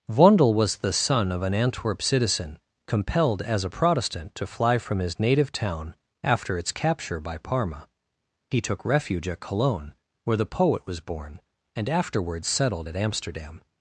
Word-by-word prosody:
Vondel 160 - +8
was 110 -2 +2
the - - -2
son 95 - +3
of 90 +1 -4
an 95 0 -1
Antwerp 115 -1 -1
citizen 110 - +1 0.3
compelled 115 - +1
as 110 -3 -1
a 95 - -4
Protestant 165 - 0
to - - -6
fly 120 +1 +2
from 105 -3 -4
his 90 0 -4
native 135 +6 +3
town 85 -7 -5 0.3
after 95 - +1
its 85 - -2
capture 155 - -2
by 80 +1 -8
Parma. 90 - -4 0.6
He - - +1
took - - -4
refuge 100 - 0
at 85 - -5
Cologne, 100 - -2 0.3
where 115 -2 +1
the 110 - +1
poet 180 -5 +1
was 90 -3 -7
born, 75 -3 -11 0.4
and 110 +4 -3
afterwards 100 - -2
settled 85 - 0
at 80 - -11
Amsterdam. 85 -6 -4
105 Hz, 165 wpm, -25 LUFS, 85-125 Hz, 0.6 s, Vondel